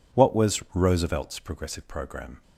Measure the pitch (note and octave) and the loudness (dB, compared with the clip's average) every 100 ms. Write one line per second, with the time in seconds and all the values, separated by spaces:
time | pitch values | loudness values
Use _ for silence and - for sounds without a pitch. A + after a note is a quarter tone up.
0 | _ - C3 G#2+ G#2+ - - F2 F#2 F2+ | _ 4 4 6 2 0 -6 2 2 2
1 | E2+ D2+ C2+ - - E2 D#2 - - - | 0 -4 -6 -14 -12 -12 -10 -12 -12 -12
2 | C2 B1+ B1 C#2+ _ | -10 -12 -14 -18 _